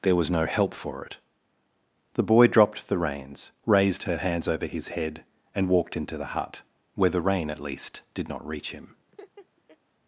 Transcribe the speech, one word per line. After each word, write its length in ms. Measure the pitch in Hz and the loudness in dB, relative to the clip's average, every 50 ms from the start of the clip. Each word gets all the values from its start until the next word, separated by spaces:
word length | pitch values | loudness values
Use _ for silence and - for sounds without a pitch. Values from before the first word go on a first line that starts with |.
| - | 4
There 120 | 92 92 | 4 4
was 160 | 87 85 78 | 4 2 2
no 140 | 90 82 80 | 2 0 0
help 280 | 78 - - 101 92 - | 0 2 0 0 0 -2
for 320 | - - 76 67 69 - | -10 -10 -10 -10 -10 -12
it. 120 | - - - _ _ _ _ _ _ _ _ _ _ _ _ _ _ _ _ _ _ _ | -14 -16 -18 _ _ _ _ _ _ _ _ _ _ _ _ _ _ _ _ _ _ _
The 100 | - 104 | -2 2
boy 240 | 101 110 117 123 | 6 8 8 8
dropped 420 | 120 - 117 107 - - - - - | 8 8 6 6 6 4 -14 -6 -4
the 80 | 101 | -2
reins, 540 | 87 85 76 71 71 67 69 69 - - - _ _ _ | 0 0 -2 -4 -6 -10 -12 -10 -10 -10 -12 _ _ _
raised 380 | 110 104 98 101 98 90 - - | 4 4 6 6 4 0 -2 -2
her 140 | - 85 | -4 -4
hands 300 | 82 95 92 87 85 80 | -2 -2 -2 -2 -2 -2
over 180 | 90 82 78 85 | -2 -2 -2 -4
his 240 | 78 - 82 73 - | -6 -6 -8 -8 -6
head 340 | - 87 80 80 78 - - _ _ _ _ _ _ | -6 -6 -6 -6 -8 -10 -18 _ _ _ _ _ _
and 160 | 101 95 90 | -2 0 2
walked 280 | 92 90 82 - - | 2 2 2 0 -6
into 200 | 85 76 - 82 | -6 -6 -6 -6
the 100 | 73 71 | -8 -8
hut, 340 | 65 - 78 73 - - - - _ _ _ _ _ _ | -6 -6 -6 -6 -6 -10 -20 -20 _ _ _ _ _ _
where 140 | 98 95 90 | 0 0 2
the 120 | 82 90 | 2 2
rain 280 | 82 98 98 92 80 76 | 2 2 0 0 -2 -4
at 100 | 76 73 | -6 -8
least 420 | 73 71 67 65 - - - - _ _ _ | -8 -8 -8 -8 -10 -12 -12 -14 _ _ _
did 140 | - 80 | -8 -6
not 180 | - 73 65 - | -6 -8 -10 -8
reach 260 | 76 78 76 - - | -8 -8 -8 -8 -10
him. 240 | 80 76 69 67 - _ _ _ _ - - _ _ 415 359 _ _ _ _ _ 311 _ _ _ _ _ _ | -12 -12 -16 -20 -20 _ _ _ _ -20 -20 _ _ -20 -20 _ _ _ _ _ -20 _ _ _ _ _ _